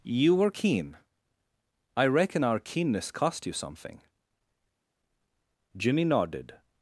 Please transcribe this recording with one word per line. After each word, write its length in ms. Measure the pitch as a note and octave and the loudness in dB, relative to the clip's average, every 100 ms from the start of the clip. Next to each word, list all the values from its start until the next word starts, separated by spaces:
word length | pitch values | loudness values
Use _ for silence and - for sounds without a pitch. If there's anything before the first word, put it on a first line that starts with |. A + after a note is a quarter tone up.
"You 320 | - A#2+ D3+ | -2 2 4
were 160 | F3+ G#3 | 4 2
keen. 480 | - G#3+ A2 C#2+ D2 _ _ _ _ _ _ _ _ _ - | 2 0 0 -2 -12 _ _ _ _ _ _ _ _ _ 0
I 100 | C3+ | 2
reckon 380 | C#3+ F#3+ E3+ | 4 2 0
our 160 | B2 G#2+ | 0 0
keenness 520 | - E3 F3 G2+ - | -4 -2 0 -2 -4
cost 360 | - D#3 - F#2+ | -2 -4 -2 -10
you 60 | |
something!" 480 | E2 D2+ D#2 - - _ _ _ _ _ _ _ _ _ _ _ _ _ _ _ _ _ | -8 -10 -12 -16 -18 _ _ _ _ _ _ _ _ _ _ _ _ _ _ _ _ _
Jimmy 300 | F#2+ G#2 D3 | -4 0 2
nodded. 500 | E3+ C3+ E2+ C#2+ B1 - _ _ | 2 2 0 -6 -12 -20 _ _